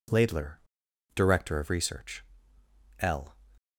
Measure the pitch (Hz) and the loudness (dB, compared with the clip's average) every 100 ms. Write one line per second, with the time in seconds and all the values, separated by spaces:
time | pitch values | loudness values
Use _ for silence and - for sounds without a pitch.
0 | - 113 117 80 71 - _ _ _ _ | 0 2 2 0 -6 -14 _ _ _ _
1 | _ - 95 90 - 76 73 87 - - | _ 2 4 4 2 -6 -2 -4 -4 -8
2 | - - - - _ _ _ _ _ - | -14 -16 -18 -20 _ _ _ _ _ -4
3 | 92 73 69 _ - _ _ | -2 -2 -8 _ -20 _ _